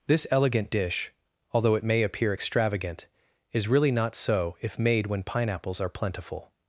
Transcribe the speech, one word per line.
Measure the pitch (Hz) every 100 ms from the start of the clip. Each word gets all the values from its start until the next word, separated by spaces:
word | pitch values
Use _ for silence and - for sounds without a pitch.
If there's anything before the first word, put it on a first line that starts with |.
| -
This | 156 -
elegant | 135 135 117 104
dish, | 107 90 - - _ _ _ _
although | 120 110
it | 110
may | 110 113
appear | 104 - 110
extravagant, | 98 - 120 110 98 92 82 - _ _ _ _
is | 117 104
really | 135 147
not | 117 113 -
so | - 104 85 -
if | 110 -
made | 117 113 104
when | 101
pineapples | 95 120 117 90 95 92
are | 92
plentiful. | - 101 90 - 85 - _